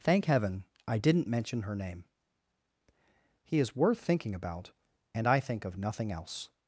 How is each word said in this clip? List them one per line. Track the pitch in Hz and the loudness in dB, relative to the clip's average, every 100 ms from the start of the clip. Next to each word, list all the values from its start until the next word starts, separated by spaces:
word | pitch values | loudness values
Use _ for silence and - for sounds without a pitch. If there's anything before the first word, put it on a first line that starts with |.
Thank | - 190 | 4 2
Heaven, | 175 135 104 95 - _ - | 4 2 2 -4 -10 _ -4
I | |
didn't | 113 135 170 156 | 2 4 4 2
mention | 120 113 120 | -2 -2 -4
her | 101 | -4
name! | 101 92 90 - _ _ _ _ _ _ _ _ _ _ _ _ _ | -4 -6 -8 -14 _ _ _ _ _ _ _ _ _ _ _ _ _
He | _ 156 | _ 0
is | 123 | 0
worth | 123 180 233 | 2 2 2
thinking | - 175 113 | 0 0 -2
about, | 95 90 85 - _ _ _ _ | -6 -6 -8 -12 _ _ _ _
and | 113 117 | -2 2
I | 135 | 2
think | - 113 | 2 -6
of | 95 92 | -6 -4
nothing | 104 - 110 | -6 -4 -6
else. | 82 85 - - _ | -6 -8 -12 -14 _